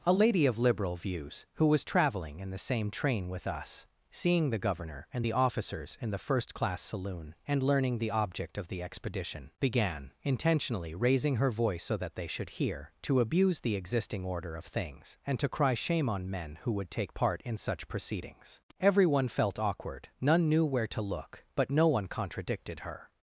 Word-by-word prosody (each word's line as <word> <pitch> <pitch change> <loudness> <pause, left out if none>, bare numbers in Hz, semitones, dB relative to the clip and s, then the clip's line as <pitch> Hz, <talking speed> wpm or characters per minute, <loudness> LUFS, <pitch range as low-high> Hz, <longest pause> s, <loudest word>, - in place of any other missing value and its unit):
A 180 - +6
lady 195 -6 +6
of 120 -4 +1
liberal 110 -7 +2
views, 85 -4 -6
who 155 - +5
was 150 -2 +5
traveling 95 - +1
in 95 0 -7
the 95 - -6
same 110 0 0
train 105 -5 0
with 90 -1 -7
us, - - -3 0.2
seeing 175 -4 +3
the 115 - 0
governor 80 -8 -4
and 120 - -2
the 115 -1 0
officers 130 -1 0
in 115 - -3
the 100 - -2
first - - -1
class - - -1
saloon 90 -4 -4
and 145 -2 +1
learning 130 -3 +3
the 110 -1 -1
object 105 -6 -2
of 100 -4 -5
the 90 -1 -6
expedition, 90 - -5
began, 100 - 0
intentionally 130 - +1
raising 130 - +3
her 135 +3 +3
voice 110 -7 0
so - - +1
that - - -6
they - - -6
should - - -3
hear, - - -4
to 130 -2 +3
abuse 175 - +3
the 115 -3 0
existing 100 0 -1
order 85 -2 -5
of 80 - -10
things - - -6
and 140 -3 -1
to 140 - +2
cry 135 -3 +2
shame 160 +3 +1
on 95 -3 -2
men 85 -5 -7
who 120 - -1
would 100 -4 -4
take - - -3
part - - +1
in 115 -3 -4
such - - -2
proceedings. - - -6 0.2
Everyone 185 -9 +5
felt 100 -4 0
awkward, 105 -3 -4
none 160 +5 +5
knew 155 +1 +5
where 125 -5 +1
to - - -3
look, 100 -2 -6
but - - +1
no 160 +3 +6
one 120 -11 +3
contradicted - - -5
her. - - -10
115 Hz, 195 wpm, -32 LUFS, 95-140 Hz, 0.2 s, A